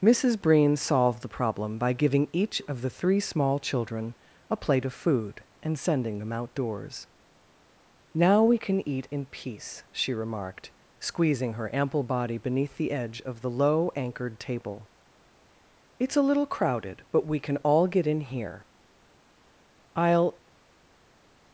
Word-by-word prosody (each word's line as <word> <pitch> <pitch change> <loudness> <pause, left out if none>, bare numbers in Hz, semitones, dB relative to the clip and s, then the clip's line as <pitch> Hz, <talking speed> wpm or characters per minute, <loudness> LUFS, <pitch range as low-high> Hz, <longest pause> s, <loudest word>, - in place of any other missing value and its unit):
Missus 240 +2 +6
Breen 155 -6 +6
solved 125 -5 +2
the - - -9
problem 110 -2 -3
by 125 +2 +1
giving 140 +2 +3
each 195 +6 0
of 140 -4 -6
the 130 - -1
three 185 +9 +2
small 140 -8 +1
children 115 -4 -3 0.3
a - - 0
plate 135 -2 +1
of 130 - -3
food 115 - -1 0.2
and 155 0 -2
sending 125 - -1
them 110 +2 -7
outdoors. 115 -3 -6 1.1
"Now 195 +7 +7
we 235 +1 +6
can 195 -5 -2
eat 135 -2 -4
in 140 -1 -4
peace," 125 -4 -10
she 130 - -1
remarked, 110 -5 -7 0.3
squeezing 135 -9 0
her 110 +1 -6
ample 140 0 0
body 120 -2 -2
beneath 130 +4 -2
the 155 - -2
edge 115 -5 -5
of 125 -3 -9
the 125 0 -3
low, 150 +7 +3
anchored 125 -3 -5
table. 110 -5 -7 1.1
"It's 260 +3 -1
a 285 - +6
little 285 +1 +3
crowded, 110 - -2
but - - +2
we 150 -2 -1
can 145 -1 -2
all 155 +5 +4
get 180 -4 +2
in 155 0 +1
here." 125 -6 -8 1.3
"I'll 170 +1 +4
135 Hz, 150 wpm, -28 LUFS, 120-160 Hz, 1.3 s, Now